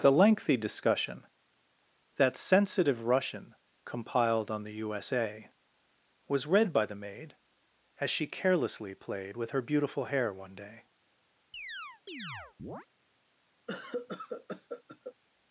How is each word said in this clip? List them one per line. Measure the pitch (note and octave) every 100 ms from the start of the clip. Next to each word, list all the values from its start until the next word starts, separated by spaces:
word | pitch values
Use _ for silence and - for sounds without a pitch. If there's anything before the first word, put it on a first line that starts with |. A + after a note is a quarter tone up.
The | C#3+
lengthy | C#3 G#3 G#3+ - C3
discussion | G#2+ - A2+ G2+ - - - _ _ _ _ _ _ _ _ -
That | C3
sensitive | - - F#3+ G3 - D3+ A#2
Russian | A2+ C3 - G2+ - - _ _
Compiled | - B2 A2+ B2+ A#2 A2+ G#2+
on | G#2+
the | G#2+ G#2+
U | G#2+
S. | G#2 -
A. | B2+ A2 G#2+ G#2+ _ _ _ _ _ _ _ _
Was | C#3 C#3
read | F#3+ A3
by | B2+ G#2
the |
maid, | G2+ G2+ G2+ D#3 - _ _ _ _ _ _
As | C#3
she | -
carelessly | D3 - F#3+ F3+ A#2 - G#2
played | G2 - G2 F#2+ A2+
With | A#2
her | C#3
beautiful | A#2+ D3 C#3+ - B2
hair | C#3 A#2
one | F#2+ F#2+ G2
day. | G2+ A2+ _ _ _ _ _ _ _ - - C6+ C6+ A5+ - D4 F#3 - C5 - - D#4 - _ _ _ _ _ _ _ - - - B4 - - C6+ - - - _ - _ - - _ _ _ _